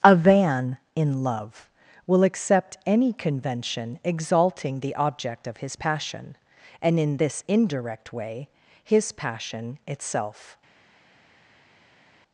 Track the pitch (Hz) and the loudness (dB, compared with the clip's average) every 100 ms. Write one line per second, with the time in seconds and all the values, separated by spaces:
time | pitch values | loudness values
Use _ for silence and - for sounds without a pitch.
0 | 196 185 170 196 180 127 127 127 _ 160 | 8 8 8 6 4 0 -2 -6 _ -2
1 | 147 135 131 113 107 - - _ _ - | 0 0 -2 -4 -8 -16 -20 _ _ -16
2 | - 185 190 - - 190 - - - 220 | 0 4 4 0 2 2 2 -8 0 2
3 | 254 214 165 139 135 120 - - 117 123 | 2 -2 -4 -4 -4 -6 -6 -8 -8 -6
4 | 175 165 156 170 180 185 147 135 139 135 | -6 -6 0 2 2 0 -6 -4 -6 -2
5 | 147 - 123 117 123 110 139 - 165 151 | -2 -2 -8 -8 -12 -10 -12 -6 -4 -4
6 | - - 123 139 _ _ - - 165 165 | -6 -12 -16 -20 _ _ -20 -4 0 2
7 | 151 139 151 - - 208 214 139 117 110 | 0 0 -2 -2 -2 0 2 -2 -8 -12
8 | - 117 107 113 143 _ _ _ - 220 | -12 -10 -8 -10 -14 _ _ _ 2 2
9 | 208 - 139 113 - 113 117 143 - 143 | 2 -8 -8 -8 -10 -8 -10 -12 -12 -10
10 | - 131 104 - - - _ _ _ _ | -6 -4 -4 -10 -20 -20 _ _ _ _
11 | _ _ _ _ _ _ _ _ _ _ | _ _ _ _ _ _ _ _ _ _
12 | _ _ _ | _ _ _